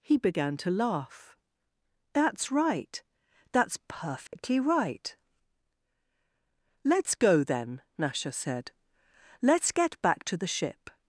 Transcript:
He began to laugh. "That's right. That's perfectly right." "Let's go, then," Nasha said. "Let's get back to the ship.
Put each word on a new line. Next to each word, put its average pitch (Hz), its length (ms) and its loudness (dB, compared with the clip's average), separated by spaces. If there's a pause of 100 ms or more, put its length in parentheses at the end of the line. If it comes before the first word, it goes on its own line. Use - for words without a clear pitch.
He 302 160 4
began 147 400 0
to 180 140 -2
laugh. 185 680 -4 (760)
"That's - 380 0
right. 285 500 -2 (500)
That's - 260 2 (100)
perfectly - 720 -6
right." 262 560 -2 (1700)
"Let's 339 300 2
go, 175 300 4
then," 123 380 -4 (160)
Nasha 143 340 -2
said. 127 400 -6 (720)
"Let's 302 300 4
get 339 300 0
back - 240 2
to 180 120 -4
the 175 120 -4
ship. - 400 -6 (180)